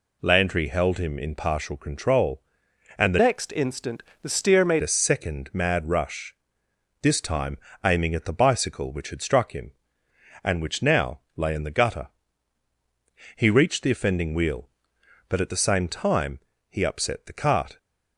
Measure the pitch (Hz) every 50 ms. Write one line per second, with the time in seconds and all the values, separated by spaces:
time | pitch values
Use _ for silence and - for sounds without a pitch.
0 | _ _ _ _ - 87 90 92 98 90 - 90 78 67 - 90 90 92 90 92
1 | 90 80 73 69 69 78 76 - - 85 78 73 - - 76 71 - 76 71 73
2 | - 123 131 127 98 73 64 - _ _ _ _ _ _ _ _ _ _ - -
3 | 107 95 90 180 226 247 220 - - - - 160 139 127 - - - 131 117 113
4 | - _ - _ - 147 - - - 202 190 190 185 175 165 156 151 - - -
5 | - - 147 - - 82 76 69 69 - - 92 87 87 87 87 78 78 87 82
6 | 73 - - - - - _ _ _ _ _ _ _ _ _ _ _ _ _ _
7 | - 143 - - - - 82 73 69 71 73 - - - - _ - 95 90 85
8 | 82 82 82 80 - - 85 - 120 135 123 - - 92 - - 71 65 73 73
9 | - - - 71 - - - 127 113 - - 80 58 - _ _ _ _ _ _
10 | _ _ _ _ _ - - - - 98 92 85 80 78 - - 123 139 160 123
11 | 73 62 69 - _ _ _ - 80 80 78 76 76 76 73 - 120 113 - 80
12 | 58 - _ _ _ _ _ _ _ _ _ _ _ _ _ _ _ _ _ _
13 | _ _ _ _ - - - - 120 110 104 127 151 175 - - - 139 123 -
14 | - 104 92 87 85 80 78 85 85 78 69 62 - _ _ _ _ _ _ _
15 | _ _ _ _ _ _ - 90 92 - 92 - - - 101 92 90 82 - -
16 | - 202 180 98 73 69 69 - _ _ _ _ _ _ _ 104 90 73 - -
17 | - - - - _ - - - - 147 131 87 69 - - _ _ _ _ _
18 | _ _ _